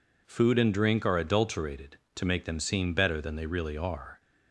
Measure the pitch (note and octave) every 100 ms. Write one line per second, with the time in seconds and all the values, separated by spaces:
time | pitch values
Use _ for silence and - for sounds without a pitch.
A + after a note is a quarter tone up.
0 | _ _ _ - A#2 A#2+ A#2 G2 G#2+ A2
1 | G#2+ F2+ D#2+ G#2 A2+ - D#2 C#2 C#2+ -
2 | _ - F#2 F2+ - D#2+ - G2+ F2+ E2+
3 | F#2+ D#2 D#2 D#2 D#2+ F2 D#2 D2+ F2+ D#2
4 | - - _ _ _